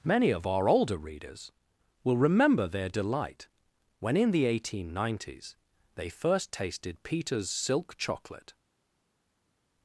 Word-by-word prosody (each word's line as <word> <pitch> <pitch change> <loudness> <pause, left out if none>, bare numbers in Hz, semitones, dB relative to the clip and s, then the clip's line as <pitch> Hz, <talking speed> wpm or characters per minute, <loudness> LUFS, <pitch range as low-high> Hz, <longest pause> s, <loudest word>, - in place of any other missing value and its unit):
Many 220 - +4
of - - -3
our 95 +1 +1
older 100 - +4
readers 75 -1 -14 0.5
will 125 0 +2
remember 225 - +5
their 95 -2 -4
delight - - -4 0.5
when 160 - 0
in 225 +2 +5
the 160 -8 +3
eighteen 110 -7 -3
nineties 105 +1 -6 0.4
they 85 - -8
first 180 - 0
tasted 90 -2 -7
Peter's 150 - -3
silk - - -1
chocolate. - - -7
115 Hz, 120 wpm, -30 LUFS, -, 0.5 s, remember